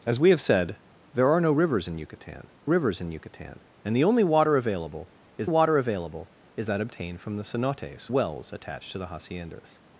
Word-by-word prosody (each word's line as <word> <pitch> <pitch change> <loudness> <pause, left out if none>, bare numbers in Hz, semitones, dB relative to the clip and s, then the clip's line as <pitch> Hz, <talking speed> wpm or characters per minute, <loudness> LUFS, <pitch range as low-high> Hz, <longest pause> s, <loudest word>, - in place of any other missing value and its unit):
As 120 0 0
we 180 +5 +8
have 170 -6 +4
said, 90 -8 +1 0.3
there 125 +2 +4
are 160 +3 +5
no 160 -3 +3
rivers 145 - +2
in 85 -2 -8
Yucatan 75 -2 -15
rivers 170 +4 +1
in 85 -2 -8
Yucatan, 80 -2 -15 0.2
and 105 +3 -2
the 135 - +4
only 225 +4 +5
water 155 -4 +5
available 90 - -4 0.3
is - - -6
water 160 -2 +4
available 85 - -4 0.3
is 115 - -6
that 105 -1 -2
obtained 90 -6 -9
from 105 -1 -7
the 105 - -7
cenotes 130 +5 -5
wells - - -3
attached - - -11
to - - -8
the 90 -1 -8
haciendas. 85 0 -13
115 Hz, 190 wpm, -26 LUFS, -, 0.3 s, we